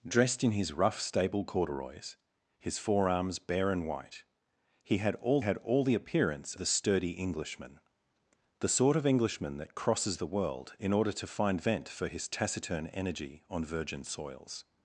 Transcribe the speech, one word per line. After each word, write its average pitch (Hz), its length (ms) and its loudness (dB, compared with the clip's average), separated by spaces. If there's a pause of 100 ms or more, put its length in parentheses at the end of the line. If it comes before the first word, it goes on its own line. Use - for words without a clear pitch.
Dressed 117 380 4
in 123 80 6
his 95 220 -2
rough 90 260 4
stable 95 460 2
corduroys, 71 720 -2 (400)
his - 200 -6
forearms 92 640 2
bare 95 300 0
and 90 180 0
white, 71 360 -8 (600)
he 107 140 2
had 101 180 0
all 139 260 2
had 101 180 0
all 131 280 0
the 123 120 4
appearance 92 640 0
the 90 80 -6
sturdy 95 460 2
Englishman, 78 680 -6 (800)
the 120 80 0
sort 139 280 4
of 147 100 2
Englishman 113 520 2
that 76 160 -10
crosses 107 440 0
the 90 80 -4
world 76 520 -4
in 95 140 0
order 104 200 2
to - 140 -8
find 98 360 0
vent 101 260 0
for - 200 -6
his - 200 -8
taciturn 87 600 -4
energy 78 600 -6
on 87 160 -4
virgin 76 400 -6
soils. - 600 -12 (180)